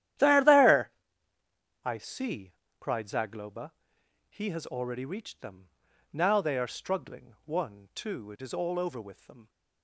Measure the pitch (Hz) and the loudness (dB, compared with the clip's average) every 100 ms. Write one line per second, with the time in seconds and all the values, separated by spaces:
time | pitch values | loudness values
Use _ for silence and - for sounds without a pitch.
0 | _ _ 285 285 269 285 247 139 110 _ | _ _ 4 6 8 10 10 6 2 _
1 | _ _ _ _ _ _ _ _ 127 113 | _ _ _ _ _ _ _ _ -6 -6
2 | - - 254 127 92 _ _ _ - 117 | -10 -8 -6 -6 -12 _ _ _ -4 -4
3 | 104 127 110 107 104 104 151 _ _ _ | -2 -4 -4 -8 -12 -12 -14 _ _ _
4 | _ _ _ - 208 165 - 123 123 123 | _ _ _ -8 -6 -6 -6 -6 -6 -6
5 | 135 202 - - 113 95 95 _ _ _ | -6 -8 -12 -14 -14 -14 -20 _ _ _
6 | _ 143 180 208 156 135 123 - - 185 | _ -2 2 2 0 -2 -4 -8 -4 -4
7 | 123 131 127 107 - 165 131 101 98 - | -4 -16 -18 -20 -6 -4 -4 -10 -16 -10
8 | 220 160 104 104 131 175 175 180 180 127 | -8 -8 -8 -12 -8 -4 -4 -2 -4 -6
9 | 101 92 - 127 110 _ _ _ | -12 -16 -20 -20 -20 _ _ _